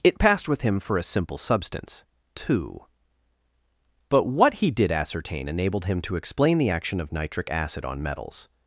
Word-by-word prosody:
It 180 - +6
passed 205 -4 +5
with 145 -2 0
him 105 -5 +1
for 100 0 -1
a 85 - -2
simple 85 -4 -1
substance; - - -2 0.3
two - - -3 1.3
but - - +5
what 225 - +5
he 205 - +2
did 105 -6 +2
ascertain 75 -3 -3
enabled 90 +5 -2
him 95 -2 -1
to 90 - -4
explain 145 - +3
the 140 -7 +3
action 90 +1 -1
of 75 -3 -9
nitric 75 -1 -5
acid - - -2
on 70 +1 -6
metals. 70 -2 -6
95 Hz, 175 wpm, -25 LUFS, 80-135 Hz, 1.3 s, It